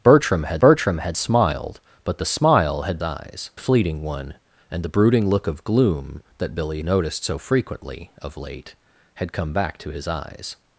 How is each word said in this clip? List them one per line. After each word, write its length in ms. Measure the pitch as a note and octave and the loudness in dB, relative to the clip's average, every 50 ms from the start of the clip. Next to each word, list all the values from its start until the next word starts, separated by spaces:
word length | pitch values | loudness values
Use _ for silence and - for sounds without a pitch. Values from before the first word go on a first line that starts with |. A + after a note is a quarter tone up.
| _ | _
Bertram 400 | A#2+ C#3+ D3 - - G2 E2+ D#2 | 8 8 8 6 2 -2 -2 -2
had 200 | - - D#2 | -4 0 6
bertram 380 | B2 C#3 D#3+ D3+ - - F2+ D#2+ | 6 6 6 6 2 -2 -2 -2
had 180 | - F2 E2 | -4 -6 -6
smiled, 640 | - - - A2+ A#2+ E2 D#2 C#2 B1 - - - - _ _ _ _ _ | -4 -2 2 4 4 4 2 0 -4 -8 -10 -12 -16 _ _ _ _ _
but 140 | F2 F2 - | -6 -4 -4
the 60 | E2+ | -4
smile 580 | - - - D3+ D#3 D#3 A2 E2 D2 D2 D2 | -6 -2 2 4 4 4 4 4 2 -2 -4
had 160 | C#2+ F#2+ F2 D#2+ | -4 -4 -4 -4
eyes 480 | E2+ D#2+ D2 - - - - - - - _ | -4 -6 -6 -8 -12 -14 -16 -16 -18 -18 _
a 40 | - | -8
fleeting 440 | - - C3 A#2+ G2 E2+ D#2 D2+ | 0 2 2 4 4 2 -2 -4
one, 320 | D2+ D2+ D2 C#2 C#2 C2+ - _ _ _ _ _ _ _ | -6 -6 -6 -6 -8 -10 -14 _ _ _ _ _ _ _
and 120 | - F2 | -6 -6
the 60 | E2 D#2 | -6 -2
brooding 400 | - G2+ G#2 A#2 A#2+ A#2 G#2+ F#2+ | 2 4 6 6 6 4 2 2
look 180 | G2 G2 - | 2 2 0
of 180 | - D2+ - _ | -2 -6 -6 _
gloom 580 | G2+ G#2+ B2 C3 G#2 E2 C#2+ C#2 C2+ C#2 C#2+ _ _ _ - | 0 2 2 2 2 2 -2 -6 -10 -12 -12 _ _ _ -8
that 180 | F2+ - E2 | -8 -6 -4
Billy 280 | E2+ D#2 D#2 D#2 D#2 D#2 | -6 -6 -4 -4 -4 -2
noticed 400 | E2+ F#2+ F#2+ E2 D#2 - - - | 0 0 0 0 -2 -6 -6 -6
so 140 | - D#2+ D2 | -6 -6 -6
frequently, 720 | - - C3 C3 - - - - - C#2 C2 - C#2 - _ - | -2 0 0 0 0 -2 -10 -12 -10 -12 -12 -12 -14 -18 _ -12
of 140 | - C#2+ - | -12 -12 -10
late, 400 | D2 C#2+ C#2 C#2 C2 - - - _ _ _ _ _ _ _ _ | -10 -12 -10 -12 -14 -16 -18 -20 _ _ _ _ _ _ _ _
had 160 | - F#2+ E2+ | -8 -8 -6
come 200 | - - E2+ D2+ | -4 -4 -4 -2
back 260 | D2+ G2 G2 D#2 - - | -2 -2 -2 -2 -6 -10
to 120 | - - | -12 -10
his 180 | C#2+ - - E2+ | -10 -8 -6 -4
eyes. 480 | E2 D2+ - - - - - - - _ _ _ _ | -6 -6 -6 -10 -14 -14 -14 -16 -16 _ _ _ _